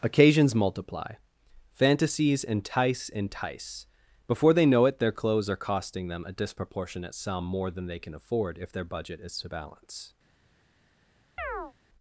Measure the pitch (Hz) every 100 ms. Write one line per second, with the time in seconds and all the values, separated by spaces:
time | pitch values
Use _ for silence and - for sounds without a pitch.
0 | 117 - 151 151 143 113 98 92 - 82
1 | - - _ _ _ - _ - 135 143
2 | 156 - 147 139 - 107 - - 127 127
3 | - 104 101 - 85 67 - - - _
4 | _ _ - 120 156 165 156 123 127 135
5 | 117 - 110 107 101 92 - 98 - 92
6 | 90 87 87 92 104 - - 101 90 92
7 | 87 - - 92 90 95 92 87 87 85
8 | - 78 - 120 95 82 90 95 85 87
9 | 80 82 85 - 87 82 76 - - -
10 | - _ _ _ _ _ _ _ _ _
11 | _ _ _ - 640 427 302 _ _ _